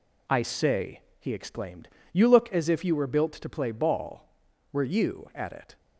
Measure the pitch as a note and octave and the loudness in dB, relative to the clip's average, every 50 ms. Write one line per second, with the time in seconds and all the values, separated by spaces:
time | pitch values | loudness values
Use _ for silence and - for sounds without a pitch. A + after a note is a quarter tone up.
0 | _ _ _ _ _ - C#3 B2 A#2 - - - D#3+ C#3+ A#2+ G2 F#2 F#2 - - | _ _ _ _ _ 0 0 0 0 -2 -2 0 0 2 2 0 -2 -6 -10 -18
1 | _ _ _ _ _ C3+ A2+ F#2+ - - - A#2 G#2 F2+ F2 F2 - - - - | _ _ _ _ _ -6 -6 -6 -8 -10 -8 -8 -8 -8 -10 -16 -20 -20 -20 -20
2 | _ - - E3+ A3 B3 B3 A#3 A#3 - G3+ F3 D3+ D#3+ E3+ D#3 - F3+ D#3+ D3 | _ -4 2 4 6 8 8 6 6 4 -2 0 2 2 0 0 2 -2 0 0
3 | C#3+ C3 B2 D3 D#3 D#3+ - - - C#3 - - C#3 A#2 A2 A2+ D3+ E3 C3 D#2 | -2 0 0 0 0 0 -4 -10 -12 -8 -6 -4 -4 -4 -2 0 0 0 0 0
4 | D#2 - - - - _ _ _ _ _ _ _ _ _ - C#3+ C#3 B2 E3+ A3 | -4 -10 -12 -16 -20 _ _ _ _ _ _ _ _ _ -2 -2 -2 0 0 0
5 | G3 A#2+ - F2 - - - D3 A2+ F2 - - - - - _ _ _ _ | 0 0 -2 -6 -14 -16 -10 -8 -8 -8 -8 -14 -18 -20 -20 _ _ _ _